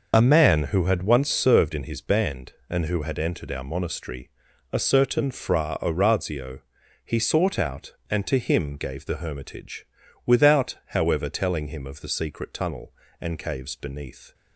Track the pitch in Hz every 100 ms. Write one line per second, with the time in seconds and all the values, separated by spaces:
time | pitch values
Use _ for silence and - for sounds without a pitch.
0 | _ 113 120 156 131 78 73 98 87 90
1 | 95 123 139 - 131 113 78 76 67 76
2 | - 107 92 65 65 _ _ 87 80 87
3 | 76 80 82 87 67 67 67 85 85 -
4 | - 64 64 _ _ _ _ - - 135
5 | 135 - 107 - - 85 76 - 87 82
6 | 101 113 - 73 65 67 _ _ _ _
7 | - 117 - 160 190 - 76 65 - _
8 | _ 104 - 131 - 135 73 71 69 69
9 | - 73 80 71 65 - - - _ _
10 | - _ - 120 143 151 123 - _ -
11 | 82 78 71 - 92 85 73 73 67 67
12 | - - 80 - - - 90 67 57 _
13 | _ _ 85 82 - 69 65 - 69 69
14 | 67 - - _ _